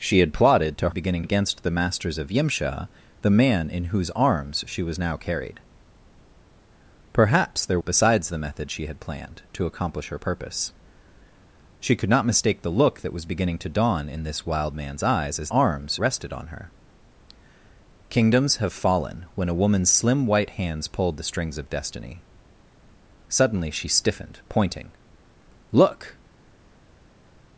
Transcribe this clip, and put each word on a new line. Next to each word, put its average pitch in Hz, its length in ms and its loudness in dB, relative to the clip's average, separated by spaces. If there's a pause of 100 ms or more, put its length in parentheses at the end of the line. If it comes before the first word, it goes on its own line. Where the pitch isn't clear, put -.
She - 140 4
had 85 160 6
plotted 95 460 4
to 85 100 2
beginning 87 360 -2
against 101 420 -2
the 90 80 0
masters 87 460 -2
of 76 140 -6
Yimsha 85 580 -2 (340)
the 104 100 4
man 104 360 4
in 87 180 -4
whose 87 260 -2
arms 82 560 0
she - 120 -8
was 82 160 -2
now 85 200 -2
carried. 78 420 -6 (1500)
Perhaps 120 540 2
there 90 200 2
besides 107 420 2
the 85 80 -6
method 76 340 -6
she - 140 -8
had 78 160 -10
planned, - 440 -12 (100)
to 92 100 -4
accomplish 80 460 -4
her 73 80 -6
purpose. - 560 -6 (1040)
She 123 160 2
could - 140 -2
not 117 160 2
mistake 110 380 0
the 87 140 -2
look 139 220 2
that - 140 -6
was 82 100 -8
beginning 85 360 -2
to - 100 -8
dawn 85 400 0
in 80 140 -8
this 76 220 -8
wild 76 300 -2
man's 71 260 -8
eyes 85 380 -2
as 76 120 -8
arms 80 520 0
rested 104 340 -2
on 67 160 -10
her. 80 240 -16 (1400)
Kingdoms 120 480 4
have 98 160 -2
fallen 87 520 0 (100)
when 90 140 -2
a 85 60 0
woman's 95 360 4
slim 131 340 2
white 107 260 2
hands 80 360 -4
pulled 90 300 -2
the 78 60 -10
strings 80 340 -4
of 71 120 -10
destiny. 69 540 -8 (1040)
Suddenly 101 440 2
she - 180 -8
stiffened, - 580 -2
pointing. - 460 0 (800)
'Look!' - 440 4 (1400)